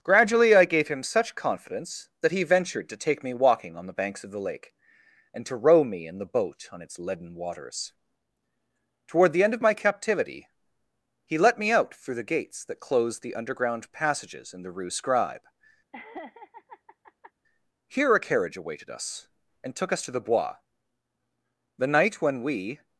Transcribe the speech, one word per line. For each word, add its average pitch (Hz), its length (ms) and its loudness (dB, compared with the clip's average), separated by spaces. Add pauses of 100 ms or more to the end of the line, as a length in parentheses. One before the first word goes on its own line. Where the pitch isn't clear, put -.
Gradually, 226 520 6
I 185 100 10
gave 156 220 2
him 135 160 -6
such - 320 -2
confidence - 720 -6 (120)
that 156 100 2
he 185 120 -2
ventured 175 460 0
to 107 80 -10
take - 260 -2
me 127 100 -6
walking 120 420 2
on 85 100 -12
the 92 80 -10
banks 98 300 -4
of 101 80 -16
the 101 80 -8
lake 95 340 -8 (600)
and 120 120 -10
to 131 100 -8
row 151 280 8
me 92 240 -6
in 87 100 -12
the 98 80 -8
boat 92 460 -4
on 87 100 -14
its - 160 -18
leaden 87 380 -10
waters; 85 580 -10 (1120)
toward 175 260 4
the 175 120 2
end 220 100 2
of 226 80 -6
my 214 140 2
captivity 202 720 -2 (760)
he 156 140 -6
let 208 220 4
me 214 120 -2
out 208 220 0
through - 220 -10
the 117 80 -8
gates - 420 -6
that - 160 -12
closed 117 420 -2
the 123 120 -12
underground 117 580 -6
passages 139 640 -6
in 92 80 -14
the 90 100 -10
Rue 90 180 -8
Scribe. 107 520 -2 (2500)
Here 262 280 2
a 196 40 2
carriage 95 380 -2
awaited 78 320 -12
us - 400 -14 (340)
and 127 120 -10
took 185 180 -4
us - 120 -6
to - 60 -12
the 123 80 -4
Bois. 104 380 0 (1200)
The 127 80 0
night 151 380 2
when 135 180 0
we 117 380 -4 (200)